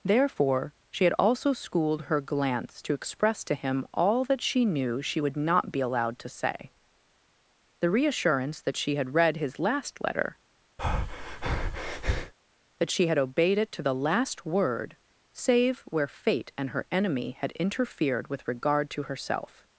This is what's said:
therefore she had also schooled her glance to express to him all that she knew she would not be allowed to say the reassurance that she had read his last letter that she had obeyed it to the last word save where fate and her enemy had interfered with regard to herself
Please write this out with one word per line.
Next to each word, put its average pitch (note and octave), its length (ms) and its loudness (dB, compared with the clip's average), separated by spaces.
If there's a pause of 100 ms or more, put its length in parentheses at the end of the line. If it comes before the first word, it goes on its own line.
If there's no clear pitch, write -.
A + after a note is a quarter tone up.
therefore D3+ 680 2 (160)
she - 160 2
had F3 120 6
also B3+ 360 4
schooled D#3 500 0
her D3 180 0
glance C#3 600 -2
to - 120 -2
express - 520 0
to D3+ 100 0
him C3+ 380 -2
all A3+ 320 2
that C4 160 0
she B3 240 2
knew C3+ 360 0
she D3+ 200 -2
would C#3+ 160 0
not D#3+ 360 0
be C3+ 80 0
allowed A#2+ 400 0
to - 80 -12
say - 440 -6 (1080)
the F3 100 2
reassurance E3 680 2
that C#3 140 -2
she C#3+ 220 -2
had C3 180 -2
read D#3+ 220 4
his D3 200 -4
last A#3+ 460 -4
letter - 340 -2 (2500)
that E3 100 0
she F3 200 2
had D#3+ 100 2
obeyed E3 400 2
it A3 140 -2
to - 100 -8
the C3+ 140 0
last E3+ 500 0
word D#3 500 0 (360)
save B3 560 2
where D3+ 180 0
fate - 500 -2
and C3+ 140 -4
her C3+ 220 -4
enemy E3 480 -2
had C#3 160 -2
interfered D3+ 720 -2
with C#3 180 -6
regard D3 460 0
to D3 120 -4
herself - 600 -6 (120)